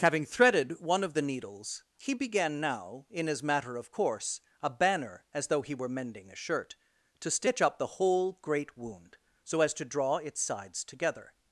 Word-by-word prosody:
Having 160 -3 +5
threaded 245 - +6
one 180 +3 +2
of 185 -5 -2
the 155 - +2
needles 125 -8 -6
he 275 - -2
began 205 - 0
now, 140 -3 -4
in 165 -2 -3
as 150 -2 -1
matter 145 -4 0
of 120 - -10
course - - -1 0.2
a 145 - 0
banner 180 +9 +1
as 145 -1 -2
though 150 -3 +2
he 145 +2 -6
were 130 -2 -5
mending 120 -7 -7
a 95 - -18
shirt, - - -3 0.4
to - - -3
stitch - - +3
up - - +4
the - - -4
whole 185 0 +3
great 145 -5 -2
wound 110 -8 -13 0.3
so 160 - -1
as 150 -1 +5
to - - -5
draw 135 +1 +1
its 150 -2 -6
sides - - -2
together. - - -4
150 Hz, 195 wpm, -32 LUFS, 130-170 Hz, 0.4 s, threaded